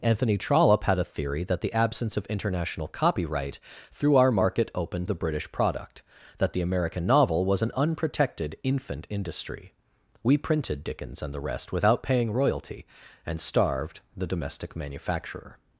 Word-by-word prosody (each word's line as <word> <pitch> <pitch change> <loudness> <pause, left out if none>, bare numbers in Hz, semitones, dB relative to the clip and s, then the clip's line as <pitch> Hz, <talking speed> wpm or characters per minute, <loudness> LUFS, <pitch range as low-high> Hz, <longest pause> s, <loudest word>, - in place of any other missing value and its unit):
Anthony 115 -2 +3
Trollope 105 +2 +5
had 95 -2 +3
a 90 - +1
theory 75 +2 -4
that 90 -1 -2
the - - -3
absence 115 -1 +1
of 105 - -2
international 100 -5 -3
copyright 75 -5 -1 0.3
threw 145 0 +3
our 130 0 +7
market 95 +1 +2
open 90 0 -4
the 100 - -2
British 80 -3 -3
product, - - -2 0.4
that - - +1
the 90 - -1
American 90 0 -1
novel 125 - +5
was 95 0 +2
an 115 - 0
unprotected 145 - 0
infant 130 - -3
industry; 100 -6 -5 0.5
we 130 +5 +6
printed 145 - -1
Dickens - - -8
and 75 - -5
the 70 - -6
rest 75 - -4
without 110 +3 +4
paying 120 -4 +1
royalty 130 +5 -1 0.4
and 80 0 -5
starved 75 -2 +1 0.2
the - - -3
domestic - - -4
manufacturer. 70 -1 -6
95 Hz, 155 wpm, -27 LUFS, 80-120 Hz, 0.5 s, our